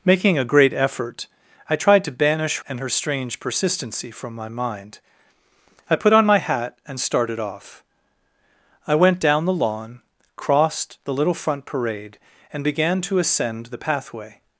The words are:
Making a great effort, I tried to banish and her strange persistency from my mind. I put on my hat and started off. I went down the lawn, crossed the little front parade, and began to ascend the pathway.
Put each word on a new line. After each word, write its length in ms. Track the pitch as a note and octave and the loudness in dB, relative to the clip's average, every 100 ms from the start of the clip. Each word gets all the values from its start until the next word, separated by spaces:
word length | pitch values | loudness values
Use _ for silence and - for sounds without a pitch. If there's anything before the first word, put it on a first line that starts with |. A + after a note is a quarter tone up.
Making 360 | F3+ F#3 G3+ D#3+ | 4 4 4 2
a 60 | |
great 280 | B2 C#3+ C#3 | 4 6 6
effort, 540 | C3+ C3+ - A#2+ - - _ _ _ - | 4 -2 -2 -8 -8 -18 _ _ _ -4
I 60 | |
tried 280 | D#3 - G3+ | 0 6 4
to 60 | F3+ | 4
banish 480 | B2 D3 D#3+ D#3 - - | 0 0 2 -2 -6 -8
and 100 | B2 | -6
her 100 | C3 | -4
strange 500 | - - C#3 B2+ - | -4 -4 -4 -6 -6
persistency 720 | C3 - F#3 - A#2+ - B2 | -6 -2 -2 -2 -6 -8 -10
from 240 | - B2 A2+ | -10 -12 -10
my 140 | A2 | -10
mind. 500 | A#2 B2 G2+ G2+ - _ _ _ _ _ _ _ _ _ | -4 -4 -6 -12 -20 _ _ _ _ _ _ _ _ _
I 60 | D#3+ | 2
put 180 | G#3 | 6
on 140 | A3 G#3 | 6 6
my 100 | G3+ | 2
hat 380 | C#3 C3 A#2+ _ - | 2 -2 -4 _ -14
and 120 | C3 | -8
started 400 | - C#3 A#2 A2+ | -2 0 0 -2
off. 440 | G#2+ G2+ - - _ _ _ _ _ _ _ _ _ _ - | -6 -8 -18 -20 _ _ _ _ _ _ _ _ _ _ 0
I 80 | |
went 260 | D3+ F3+ F3+ | 4 4 4
down 260 | D#3 D3+ E3+ | 2 2 0
the 80 | |
lawn, 480 | F#3 A2+ G#2+ A2 B2 _ _ _ - | 0 -2 -2 -10 -16 _ _ _ -10
crossed 640 | - D3 D#3+ - - - - | 2 4 2 0 -10 -8 -4
the 80 | |
little 200 | C3+ D#3 | 0 0
front 320 | F3 - C#3+ - | 0 -4 -4 -4
parade, 540 | C3+ A#2+ G#2+ G#2+ G#2 _ _ _ | -4 -2 -4 -10 -18 _ _ _
and 100 | D3 | -4
began 380 | C#3+ D3 D#3 F#3 | -2 0 0 0
to 160 | - F#3+ | 0 0
ascend 500 | F3 - A#2+ A2+ A#2 | 0 -2 -2 -4 -10
the 120 | A#2+ | -8
pathway. 600 | - C#3+ - A2+ G#2+ - _ | -4 -4 -4 -12 -14 -18 _